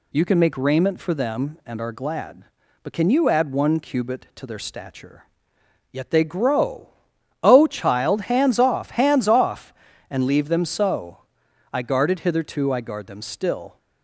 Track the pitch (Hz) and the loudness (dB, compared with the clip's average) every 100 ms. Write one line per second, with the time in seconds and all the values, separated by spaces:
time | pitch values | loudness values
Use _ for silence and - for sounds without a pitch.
0 | _ 143 170 180 170 135 139 151 190 185 | _ -2 2 4 2 2 0 2 2 -2
1 | - 156 117 113 143 156 - 113 117 113 | -6 -4 -4 -4 -6 -8 -12 -8 -8 -6
2 | 135 156 82 90 101 _ _ _ - - | -6 -6 -8 -14 -20 _ _ _ -12 -2
3 | 165 294 294 156 156 131 147 160 - 127 | 2 2 2 2 0 0 0 0 -2 -6
4 | 123 127 - - 120 107 - - 98 - | -4 -8 -10 -16 -12 -10 -10 -12 -16 -18
5 | 90 92 _ _ _ _ _ _ _ 127 | -20 -20 _ _ _ _ _ _ _ -12
6 | 127 160 160 180 247 294 113 76 - _ | 0 0 0 0 0 2 0 -4 -18 _
7 | _ _ _ _ 185 262 302 - 160 123 | _ _ _ _ 8 8 8 0 0 0
8 | 135 208 - 247 277 220 254 143 - - | 0 -2 -2 0 2 2 2 0 -6 0
9 | 277 285 208 240 151 104 - _ _ _ | 2 2 4 2 2 -4 -16 _ _ _
10 | _ 135 131 143 147 165 175 - 202 139 | _ -2 2 0 0 -2 -2 -2 -2 -2
11 | 87 - _ _ _ _ _ 127 120 131 | -6 -18 _ _ _ _ _ -8 -2 0
12 | 151 185 180 160 156 - 139 127 117 107 | 0 0 -2 -2 -4 -4 -2 -2 -6 -10
13 | 101 101 - - 185 101 87 _ _ _ | -10 -14 -14 -6 -4 -4 -10 _ _ _